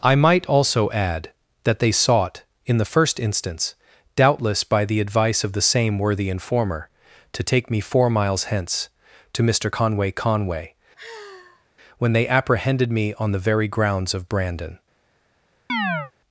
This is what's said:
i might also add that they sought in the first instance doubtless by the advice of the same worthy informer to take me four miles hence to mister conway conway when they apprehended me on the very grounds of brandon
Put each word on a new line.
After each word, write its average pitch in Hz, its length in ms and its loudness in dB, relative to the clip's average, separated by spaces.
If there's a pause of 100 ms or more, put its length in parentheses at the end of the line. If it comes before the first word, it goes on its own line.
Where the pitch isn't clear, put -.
i 131 120 4
might 165 320 4
also 135 420 2
add 90 400 -2 (340)
that 113 140 0
they 117 140 2
sought 101 500 0 (240)
in 120 120 0
the 107 120 0
first - 300 0
instance 101 560 -4 (400)
doubtless 131 480 2
by 104 200 2
the 107 160 -2
advice 107 440 0
of 101 100 -4
the 104 80 -2
same 110 380 0
worthy 101 280 0
informer 92 640 -4 (440)
to - 100 -6
take - 260 0
me 110 100 0
four 123 300 2
miles 101 360 0
hence - 440 -4 (440)
to 117 100 0
mister 113 260 0
conway 101 460 -2
conway 98 640 -2 (1200)
when 117 160 0
they 117 120 2
apprehended 127 640 2
me 107 240 0
on 107 160 -2
the 101 80 0
very 107 300 0
grounds 101 440 0
of 95 160 -6
brandon 87 520 -4 (1500)